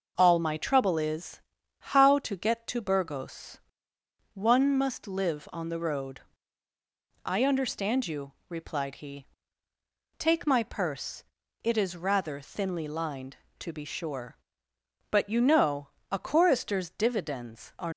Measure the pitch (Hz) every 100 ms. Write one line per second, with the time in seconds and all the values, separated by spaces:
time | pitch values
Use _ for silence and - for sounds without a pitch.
0 | _ - 180 170 165 151 - 269 208 160
1 | 156 156 - - _ _ _ _ - 277
2 | 269 285 - 185 214 233 - 240 190 190
3 | 170 143 135 - - - _ _ _ _
4 | _ _ _ - 214 254 277 269 269 -
5 | - 190 190 151 - 170 165 165 165 143
6 | 135 135 _ _ _ _ _ _ _ _
7 | _ _ - 190 269 269 254 - 202 262
8 | 190 147 139 _ _ 165 - 151 139 135
9 | 143 139 - _ _ _ _ _ _ _
10 | _ _ 320 330 302 254 226 - 170 139
11 | - - _ _ _ _ 226 220 190 170
12 | 180 202 170 143 - - 190 175 151 156
13 | 160 139 131 - _ _ - 151 147 -
14 | 160 139 120 - _ _ _ _ _ _
15 | _ 208 - 226 247 302 156 143 143 _
16 | _ 196 - 311 359 269 - 196 175 -
17 | 233 240 151 131 120 113 - - 170